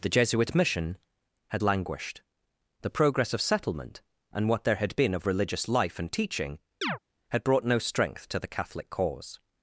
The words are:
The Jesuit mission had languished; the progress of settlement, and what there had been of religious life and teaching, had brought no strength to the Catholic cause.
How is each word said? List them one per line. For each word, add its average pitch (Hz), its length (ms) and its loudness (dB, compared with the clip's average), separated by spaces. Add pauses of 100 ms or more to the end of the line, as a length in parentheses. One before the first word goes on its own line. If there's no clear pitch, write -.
The 95 80 -2
Jesuit 117 460 2
mission 90 420 2 (520)
had 101 120 -2
languished; 95 640 0 (580)
the - 100 -4
progress 139 440 2
of 113 80 -2
settlement, 78 580 -2 (320)
and 107 160 0
what 110 160 2
there 107 160 2
had 104 160 -2
been 113 180 2
of 85 120 -4
religious 95 420 0
life 110 320 0
and 85 100 -4
teaching, 76 480 -4 (720)
had 120 120 -2
brought 131 220 4
no 120 140 4
strength - 500 -2
to 98 100 -4
the - 100 -6
Catholic - 420 -8
cause. - 500 -4 (220)